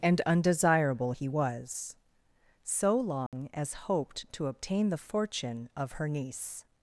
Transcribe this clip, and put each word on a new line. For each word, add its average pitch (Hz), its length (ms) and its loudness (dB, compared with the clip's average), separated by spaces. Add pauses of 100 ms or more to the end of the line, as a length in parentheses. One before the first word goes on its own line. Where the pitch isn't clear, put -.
And 175 180 6
undesirable 160 880 4
he 131 180 -4
was, 127 680 -2 (640)
so - 320 2
long 139 580 -2
as - 320 -6
hoped - 480 -2
to 151 140 -4
obtain 196 440 0
the 165 60 0
fortune 123 800 -4
of 135 180 -4
her 156 140 -4
niece. 139 580 -6 (180)